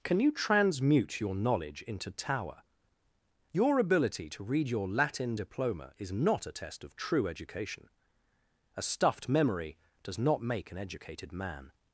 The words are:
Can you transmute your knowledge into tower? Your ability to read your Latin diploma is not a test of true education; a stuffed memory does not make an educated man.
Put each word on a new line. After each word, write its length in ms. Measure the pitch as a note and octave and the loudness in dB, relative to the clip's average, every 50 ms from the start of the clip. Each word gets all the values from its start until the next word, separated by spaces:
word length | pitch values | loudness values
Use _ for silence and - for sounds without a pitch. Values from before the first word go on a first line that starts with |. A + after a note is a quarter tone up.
| _ | _
Can 160 | - F3+ F#3+ | 2 2 4
you 120 | B3 D4 | 4 4
transmute 880 | D4 - - - G#3+ G#3 G3+ G3 D#3+ C3 C3 C#3 D3+ C#3 G2+ - - - | 2 2 2 4 6 6 6 6 4 4 4 6 6 6 4 2 -4 -4
your 160 | G#2+ G2+ F#2+ | -2 -2 0
knowledge 480 | F#2+ G#2+ B2 A#2+ F2+ D#2 D2+ D2+ - - | 2 2 2 2 2 0 -6 -10 -10 -8
into 280 | - G#2+ F#2 - G2+ | -8 -8 -6 -6 -8
tower? 520 | - - - - C3+ B2 G2 D2+ - - _ _ _ _ _ _ _ _ _ _ _ _ _ _ _ _ _ _ | -10 -8 -4 -2 -2 -2 -2 -6 -10 -14 _ _ _ _ _ _ _ _ _ _ _ _ _ _ _ _ _ _
Your 280 | - E3 A#3 C#4+ C#4+ C4 | 0 2 4 4 4 4
ability 500 | A3+ D#3+ F#3 F3 C3+ G2+ - - E2 D2+ | 4 4 4 4 4 2 0 -4 -10 -10
to 140 | - - G2+ | -10 -10 -4
read 260 | G#2 C3 D3+ D3+ B2 | 0 0 0 2 0
your 180 | A#2+ A2 G2 | 0 -2 0
Latin 480 | F#2 G2 B2 D3 - - - B2+ A#2+ A2+ | 0 2 0 0 0 0 -4 -2 -2 -2
diploma 580 | G#2 F#2+ _ - - C3 B2 G2+ D#2+ C2+ C2+ - _ | -4 -6 _ -4 -2 -2 -2 -2 -4 -8 -14 -12 _
is 140 | G#2 F2 | -8 -6
not 340 | F#2 G#2 C#3+ G3+ A3 - - | -2 0 2 2 2 0 -4
a 60 | D#2+ | -10
test 320 | - - - D2+ - - - | -10 -10 -12 -12 -12 -14 -16
of 120 | C#2+ _ | -18 _
true 320 | - - - E3+ D3 G#2 F2 | -12 -4 -2 0 0 0 -2
education; 600 | D#2+ - E2+ - - F2+ G#2+ - - - - _ _ _ _ _ _ _ _ _ _ _ _ _ _ _ _ _ _ | -4 -8 -12 -10 -8 -8 -8 -8 -10 -14 -16 _ _ _ _ _ _ _ _ _ _ _ _ _ _ _ _ _ _
a 60 | - | -8
stuffed 460 | - - - - F#3 D#3 - - - - | -6 -6 -2 2 2 2 2 0 -4 0
memory 500 | C3 D#3 D#3 B2+ G2 F2 E2 D2+ - _ _ _ _ _ | 2 4 4 2 0 -2 -6 -8 -12 _ _ _ _ _
does 160 | _ G2+ F2+ G#2+ | _ -10 -4 0
not 240 | A#2 D3+ D3+ - | 2 2 2 2
make 300 | A2+ A#2+ B2 G2 - - | -2 -4 -4 -4 -6 -8
an 60 | - F#2 | -10 -10
educated 540 | G2+ F#2 - - - - D#2+ - - D#2 | -8 -10 -10 -12 -12 -14 -12 -12 -12 -12
man. 400 | - F2+ F#2+ F#2 D#2 C#2 C2+ C#2+ _ _ _ _ | -8 -8 -6 -6 -8 -10 -14 -20 _ _ _ _